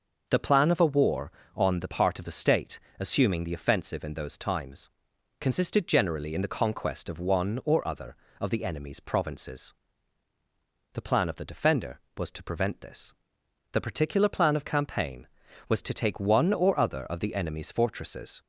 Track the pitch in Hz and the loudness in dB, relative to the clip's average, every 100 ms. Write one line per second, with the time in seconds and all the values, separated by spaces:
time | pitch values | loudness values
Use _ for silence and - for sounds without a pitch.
0 | _ _ _ 127 - 139 151 170 165 139 | _ _ _ -2 4 4 4 4 4 4
1 | 117 69 71 - - - 98 90 90 - | 4 2 -6 -14 -16 0 2 2 -4 2
2 | 95 - 87 - - 107 - - _ - | 2 2 -4 0 2 2 0 -14 _ -8
3 | 98 - 117 85 85 85 - 101 - 76 | -2 2 4 2 -2 -2 0 0 -2 -6
4 | 78 76 73 - - 87 67 69 - _ | -6 -6 -6 -4 -4 -4 -6 -12 -14 _
5 | _ _ _ _ 131 127 180 208 - 139 | _ _ _ _ 0 0 2 0 2 2
6 | 95 78 76 80 95 - 110 107 - - | 2 -2 -2 -2 -4 0 0 0 -4 -4
7 | - 82 90 92 95 117 - 156 - 73 | -8 -6 0 2 0 -2 0 0 0 -6
8 | 60 - _ _ 101 110 92 76 71 69 | -10 -14 _ _ -2 -2 -2 -4 -8 -10
9 | - 101 87 69 - 65 - _ _ _ | -2 -2 -2 -6 -8 -10 -12 _ _ _
10 | _ _ _ _ _ _ _ _ _ 117 | _ _ _ _ _ _ _ _ _ -10
11 | - 120 87 - 87 - 156 147 73 - | 0 0 0 -4 -10 0 2 2 -2 -12
12 | _ - 87 - - 82 98 - - - | _ -6 -6 -6 -8 -2 -2 -2 -12 -14
13 | - _ _ _ _ _ _ - - - | -14 _ _ _ _ _ _ -4 -2 -2
14 | 156 202 202 - 160 147 - 147 147 - | 0 4 2 4 2 2 0 -2 -2 -2
15 | 76 64 - _ _ - - 113 - - | -4 -6 -16 _ _ -20 -2 0 0 0
16 | 110 - 101 110 165 208 185 165 107 67 | 0 2 4 6 6 4 2 4 0 0
17 | 64 85 107 101 82 78 - - 117 - | -4 -4 -2 -2 -2 -4 -4 0 0 0
18 | - - 57 - | -8 -6 -8 -10